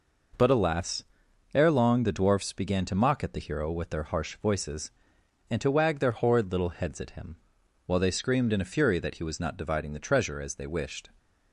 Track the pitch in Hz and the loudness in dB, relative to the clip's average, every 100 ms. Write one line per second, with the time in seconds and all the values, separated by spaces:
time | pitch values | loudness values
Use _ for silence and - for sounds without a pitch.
0 | _ _ _ - 123 131 87 80 - - | _ _ _ 2 4 6 4 0 -4 -10
1 | - _ _ _ _ 135 165 139 120 120 | -12 _ _ _ _ 4 4 6 4 4
2 | 110 85 95 101 - - 92 95 90 95 | 2 2 4 4 0 -6 -2 -2 0 2
3 | 127 143 - 76 - 76 76 85 82 80 | 2 0 -4 -6 -6 -4 -2 -4 -4 -6
4 | 76 85 78 - 110 101 - 76 - _ | -2 -4 -4 -4 0 0 -4 -8 -10 _
5 | _ _ _ _ _ 113 139 147 160 147 | _ _ _ _ _ -2 2 2 2 2
6 | 135 110 120 120 92 92 87 - 87 - | -2 2 2 2 2 -2 -2 -4 -8 -6
7 | - - - 82 _ _ _ _ - 90 | -12 -12 -14 -16 _ _ _ _ -2 2
8 | 92 - - 127 120 104 90 - 143 87 | 2 0 0 0 2 0 0 0 2 2
9 | 76 - 82 78 80 - 80 78 73 76 | -2 -6 -8 -4 -6 -4 -2 -2 -2 -10
10 | - 139 90 71 71 - 71 82 67 - | 0 0 0 -6 -8 -8 -6 -4 -6 -10
11 | - _ _ _ _ | -16 _ _ _ _